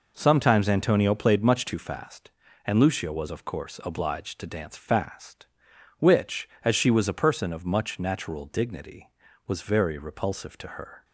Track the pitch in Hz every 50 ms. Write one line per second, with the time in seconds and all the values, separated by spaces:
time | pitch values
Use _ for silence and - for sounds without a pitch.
0 | _ _ _ - - 147 156 143 - 131 113 107 98 104 101 98 - - 107 104
1 | 101 101 104 104 - 117 104 101 104 120 123 - - - - 85 - - 71 57
2 | 60 - - - _ - _ _ _ _ _ _ _ - 101 110 131 160 143 -
3 | - 80 78 80 78 78 87 92 _ - - 80 71 - - - - 92 82 85
4 | 82 76 73 82 - - - - - 80 87 82 78 80 - - - - 117 107
5 | - - - - - - - _ - _ _ _ _ _ _ - - _ _ _
6 | 151 175 180 - 90 - - - - _ - _ - 117 110 - - 131 113 113
7 | 101 101 92 - - 156 147 - 104 87 85 80 90 90 92 107 107 - - -
8 | 90 92 95 90 - - 80 73 71 71 - 107 120 123 95 73 71 69 71 -
9 | - _ _ _ _ _ _ _ _ - 98 87 - - 104 110 98 82 76 71
10 | 73 78 - - - 98 98 - - - - _ - - - - - - - -
11 | _ _